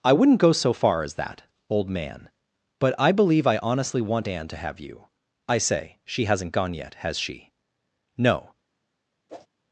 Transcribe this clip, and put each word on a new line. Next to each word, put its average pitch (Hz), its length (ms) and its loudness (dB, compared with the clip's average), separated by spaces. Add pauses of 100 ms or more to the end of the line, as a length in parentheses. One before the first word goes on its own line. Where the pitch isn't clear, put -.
"I 131 100 6
wouldn't 240 260 4
go 165 120 6
so 131 220 0
far 87 300 2
as 73 120 -8
that, - 280 -8 (260)
old 104 180 0
man. 73 420 -8 (500)
But 131 180 0
I 143 140 4
believe 175 340 4
I 113 120 4
honestly 127 440 -2
want 110 280 -2
Anne 82 200 -6
to 82 80 -12
have 78 240 -10
you... 67 280 -16 (380)
I 123 120 0
say, 90 480 -4
she - 180 -4
hasn't 95 300 0
gone 92 200 -2
yet, 69 200 -12
has 80 260 -6
she?" - 320 -12 (640)
"No. 110 380 0 (1200)